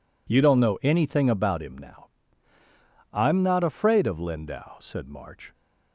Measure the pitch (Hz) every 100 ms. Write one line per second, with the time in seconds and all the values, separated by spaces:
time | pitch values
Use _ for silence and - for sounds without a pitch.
0 | _ _ - 120 143 127 117 98 135 170
1 | 156 147 135 104 101 85 80 65 71 -
2 | - _ _ _ _ _ _ _ _ _
3 | _ 113 120 185 185 180 170 - 214 220
4 | 127 80 85 80 76 65 - - - 95
5 | 71 71 - 76 - _ _ _ _